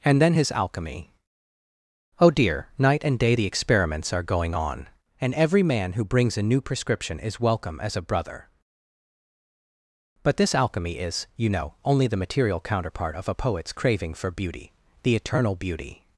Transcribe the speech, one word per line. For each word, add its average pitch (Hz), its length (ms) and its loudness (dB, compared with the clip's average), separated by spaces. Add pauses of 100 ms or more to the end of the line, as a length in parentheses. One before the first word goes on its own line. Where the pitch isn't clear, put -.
And 139 160 6
then 165 140 6
his 160 220 2
alchemy! 92 580 -6 (1080)
Oh 170 100 10
dear, 98 380 2 (100)
night 135 240 4
and 135 160 0
day 120 160 4
the 113 140 2
experiments 85 680 0
are 90 100 -2
going 85 320 -2
on, 76 340 -4 (340)
and 127 120 -2
every 160 280 4
man 107 320 0
who 113 100 -2
brings 123 320 2
a 107 60 -2
new 120 180 2
prescription - 580 -6
is 110 220 -8
welcome 113 400 -2
as 104 160 -6
a 95 60 -4
brother. - 460 -6 (1800)
But 143 100 2
this 202 200 2
alchemy 95 400 0
is, - 320 -6 (100)
you 113 120 0
know, 82 260 -2 (100)
only 135 240 2
the 107 80 -2
material 95 420 0
counterpart 85 560 -4
of 92 140 -6
a 95 60 -4
poet's 98 380 -4
craving 92 440 -2
for 92 160 -6
Beauty, 85 420 -8 (300)
the 120 120 4
eternal 110 380 0
Beauty. 85 500 -8 (140)